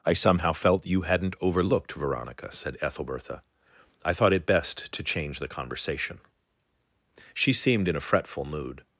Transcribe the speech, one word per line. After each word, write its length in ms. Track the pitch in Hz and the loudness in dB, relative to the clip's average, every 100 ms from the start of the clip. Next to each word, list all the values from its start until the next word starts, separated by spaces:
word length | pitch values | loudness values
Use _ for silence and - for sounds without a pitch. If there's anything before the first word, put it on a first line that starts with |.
"I 80 | - | 2
somehow 400 | 87 - 90 85 | 4 4 4 2
felt 340 | 80 92 92 87 | 2 2 2 2
you 160 | 92 | -2
hadn't 340 | 85 90 92 - | 2 0 0 -2
overlooked 500 | 92 87 92 - - | 0 2 2 0 0
Veronica," 600 | - 71 62 60 - - | -6 -4 -4 -8 -12 -8
said 240 | - 73 64 | -6 -6 -4
Ethelbertha. 640 | 73 - 67 65 - 64 _ _ _ _ _ _ 82 | -6 -6 -8 -8 -10 -14 _ _ _ _ _ _ -4
I 80 | |
thought 180 | 90 104 | 4 4
it 140 | 92 82 | 4 4
best 480 | 90 - - - | 2 2 -6 -6
to 100 | - | -6
change 380 | 78 90 73 69 | -4 -4 -4 -6
the 80 | 69 | -8
conversation. 760 | - 64 62 - 71 - - _ _ _ _ _ _ _ _ _ - - | -8 -8 -6 -4 -4 -6 -10 _ _ _ _ _ _ _ _ _ -20 -12
She 220 | - - | 0 2
seemed 340 | - 139 117 90 | 4 4 4 2
in 80 | 78 | 0
a 60 | |
fretful 420 | - 95 - - | 2 0 0 -8
mood. 400 | 69 76 65 69 _ | -6 -6 -8 -12 _